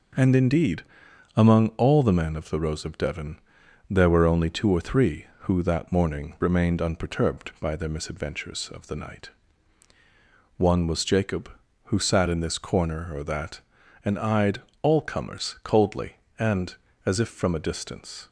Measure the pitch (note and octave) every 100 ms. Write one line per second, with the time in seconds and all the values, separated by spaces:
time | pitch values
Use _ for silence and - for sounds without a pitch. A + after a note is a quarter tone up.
0 | _ - C3 C3 B2+ C#3+ C3+ D#2 - -
1 | - - _ - A2 A2 A2 - B2 D3+
2 | A#2+ F2+ D#2+ D#2 - D#2 D#2+ D#2 D#2+ D2+
3 | D2 D2+ D2+ D2+ _ _ _ _ _ F#2+
4 | F2 E2+ E2 E2+ E2 - G#2+ F2 - C3
5 | A2 D2 - _ - F#2 F2+ E2 - F2+
6 | E2+ D2 D2+ - F2+ F2+ F2 E2+ E2+ E2
7 | D#2 - A2 - - - D#2+ D#2 D#2+ D#2
8 | - - D2 - - - - - - D2+
9 | - - - _ _ _ _ _ _ _
10 | _ _ _ _ _ - F2+ F2 E2 D#2+
11 | - G2 G2 F2 - - _ _ - G2
12 | - G2+ F2 E2+ E2 - - G2 E2+ D#2+
13 | E2+ D2 D#2 D2+ D2+ - _ _ _ _
14 | G#2 G2+ A2 G#2+ G#2 F#2+ _ _ D3 D#3
15 | - - G#1+ - - - - A2 G2+ -
16 | A#1 _ _ - A2 G2 F2 - _ _
17 | - F#2+ A2+ - F#2+ E2 - - - A#1+
18 | - - -